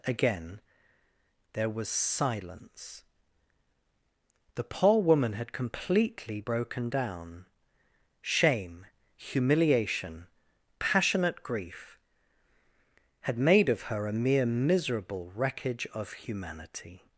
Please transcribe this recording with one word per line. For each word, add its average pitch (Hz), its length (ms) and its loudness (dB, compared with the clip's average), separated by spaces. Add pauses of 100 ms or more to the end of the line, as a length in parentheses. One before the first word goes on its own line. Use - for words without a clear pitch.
Again 101 560 0 (920)
there 110 160 0
was 110 200 -4
silence. - 1120 -4 (1500)
The 120 80 -4
poor 214 380 4
woman 151 320 6
had 110 200 -6
completely 135 880 0
broken 117 500 -2
down. 92 560 -4 (760)
Shame, 95 640 0 (320)
humiliation, 127 1080 2 (520)
passionate - 640 0
grief, - 560 -8 (1200)
had 120 160 -2
made 165 320 6
of 113 140 0
her 107 240 -2
a 104 60 -2
mere 127 320 2
miserable 117 920 0
wreckage 127 580 -2
of 107 200 -6
humanity. 87 920 -10 (140)